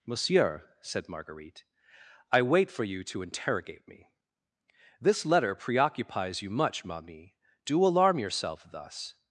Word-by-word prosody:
"Monsieur," 120 -1 +1
said - - -6
Marguerite, 75 0 -14 0.7
"I 125 - +7
wait 175 +10 +3
for - - -5
you 95 -3 -6
to - - -7
interrogate 90 -1 -5
me." - - -25 0.8
"This 200 0 +2
letter 160 - +3
preoccupies 120 - -1
you 100 - -10
much, 155 +10 -1
ma 85 -4 -10
mie; 85 +4 -21 0.3
do 165 +7 +3
alarm 185 -2 +5
yourself 100 -6 -5
thus." - - -11
115 Hz, 135 wpm, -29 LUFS, -, 0.8 s, I